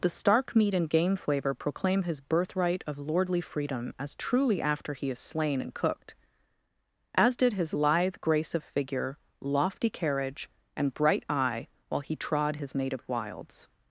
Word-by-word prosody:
The 180 - +3
stark 215 +9 +3
meat 210 -3 +5
and 170 -4 +1
game 170 +5 +4
flavor 140 -6 0
proclaim 190 +8 0
his 165 -5 -4
birthright 175 +4 0
of 150 -1 -4
lordly 175 +5 +1
freedom 145 -7 -4
as 140 +1 -7
truly 250 -6 +2
after 150 0 -1
he 135 0 -3
is 125 - -6
slain 155 -4 -1
and - - -9
cooked, - - -2 1.0
as 245 +1 +5
did 245 -1 +4
his 175 -5 -2
lithe 170 +5 +3
grace 160 0 +1
of 165 - -1
figure, 135 0 -3 0.2
lofty 145 +11 0
carriage, 135 -6 -2 0.3
and 140 -2 0
bright 150 0 +3
eye 130 -5 0 0.2
while - - -1
he 155 +2 -4
trod 150 -1 0
his 145 -3 -7
native 135 -2 -3
wilds. 115 -4 -6
150 Hz, 165 wpm, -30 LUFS, 140-180 Hz, 1.0 s, meat